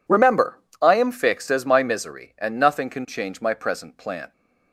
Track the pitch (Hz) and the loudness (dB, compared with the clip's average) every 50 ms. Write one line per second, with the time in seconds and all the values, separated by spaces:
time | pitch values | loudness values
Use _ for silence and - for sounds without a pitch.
0 | _ - 202 208 247 254 233 - - - - _ _ _ _ _ 151 160 190 226 | _ 0 4 4 4 4 4 2 0 -2 -4 _ _ _ _ _ 4 4 4 4
1 | 247 254 247 - - 120 101 - - - 135 135 120 135 127 131 131 120 113 98 | 0 -2 -2 0 0 0 0 -2 -2 -2 -2 -2 2 2 2 2 2 0 -4 -6
2 | 87 82 71 65 64 _ _ _ 101 107 113 120 143 147 - - 135 127 - 135 | -6 -12 -14 -16 -20 _ _ _ -8 -8 -2 2 2 2 2 0 -10 -8 -8 -12
3 | 127 - - 127 104 95 92 - 113 113 113 _ - 110 90 - - 78 _ _ | -12 -10 -8 -8 -8 -8 -8 -6 -4 -4 -4 _ -4 -6 -6 -6 -10 -20 _ _
4 | - 107 92 82 67 - _ _ _ _ _ _ _ _ | -10 -10 -10 -10 -12 -16 _ _ _ _ _ _ _ _